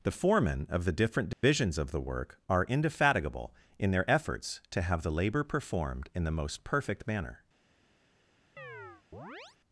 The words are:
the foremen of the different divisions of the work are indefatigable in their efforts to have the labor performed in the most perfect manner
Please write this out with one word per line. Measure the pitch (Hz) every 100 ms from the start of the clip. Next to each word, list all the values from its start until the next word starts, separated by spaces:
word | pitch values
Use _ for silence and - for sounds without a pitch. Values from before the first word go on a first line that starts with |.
the | 101
foremen | - 180 214 98 67 -
of | 87
the | 87
different | 80 113 - 92
divisions | - 131 151 107 80
of | 71
the | 80
work | 65 64 65 - -
are | 92
indefatigable | 95 131 156 - 143 101 73 62 58 - _ -
in | 98
their | 92 -
efforts | 151 - 62 - - _
to | -
have | 87 85
the | 82
labor | 78 101 147
performed | 147 147 - 95 73 64 -
in | 90
the | 80
most | 78 73 -
perfect | - 143 139 101
manner | - 107 65 60 _ _ _ _ _ _ _ _ _ _ _ - 508 440 381 339 _ - 180 330 640 _ _